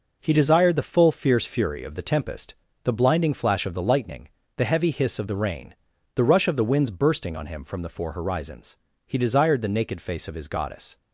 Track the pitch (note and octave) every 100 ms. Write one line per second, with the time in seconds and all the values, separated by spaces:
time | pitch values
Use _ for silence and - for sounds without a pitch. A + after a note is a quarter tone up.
0 | _ _ - D3+ D3 D#3+ F3+ D#3 - -
1 | E3 - C3+ A#2+ - - F2+ C#2+ C2 D#2
2 | - D3+ - - - - _ _ - A2+
3 | B2+ E3 D#3+ C3+ A2+ G2 G2 F2 F#2+ C#3
4 | G#2 B1+ B1+ _ _ - A2+ D#3 E3 -
5 | C3 - G#2 G2 G#2 D2+ B1+ _ _ _
6 | _ - A#2+ F#3 F#3 C#3 A2 C#3+ C3 F2+
7 | C#3+ D#3 F#2+ D#2 D2+ D#2 D2 F#2 E2 -
8 | E2 D#2+ F2 F2 D2+ B1 - - _ _
9 | _ C3 B2 C3 D#3+ C#3 G#2+ G#2+ A2+ F#2+
10 | - E2 - D#2+ D2+ D#2+ C#2+ - - -
11 | _